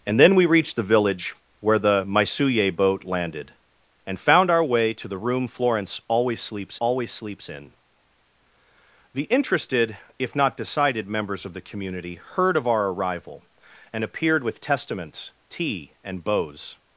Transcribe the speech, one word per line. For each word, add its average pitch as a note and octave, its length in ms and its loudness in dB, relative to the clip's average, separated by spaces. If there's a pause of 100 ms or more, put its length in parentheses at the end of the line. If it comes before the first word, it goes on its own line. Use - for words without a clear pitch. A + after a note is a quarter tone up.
And G#2+ 140 0
then F3+ 160 8
we F#3 100 6
reached D#3+ 300 2
the A2+ 80 -2
village G2 520 2 (240)
where G#2+ 200 2
the G2+ 260 4
Maisuye G#2 720 2
boat F#2+ 280 2
landed, E2+ 500 -6 (540)
and F#2+ 120 -8
found F3 300 4
our E3 140 4
way A#2 320 2
to - 120 -14
the F#2+ 100 -6
room B2 300 -2
Florence A2+ 600 -2
always A#2 340 0
sleeps - 400 -8
always B2 340 -2
sleeps G#2 380 -12
in. C#2+ 220 -14 (1400)
The C#3 120 -4
interested, C3 720 0 (200)
if C3 200 -4
not C#3 200 2
decided, A#2+ 520 -2
members G2+ 360 -4
of F2 100 -10
the F#2 60 -10
community F2+ 600 -8 (140)
heard F#3 220 0
of B2 120 0
our G#2+ 220 2
arrival, F2+ 520 -6 (500)
and A2 120 -4
appeared D#3 400 -2
with A2 180 -6
Testaments, G2+ 720 -6 (160)
tea, G#2+ 460 -8 (100)
and F#2 180 -8
bows. E2+ 560 -4 (200)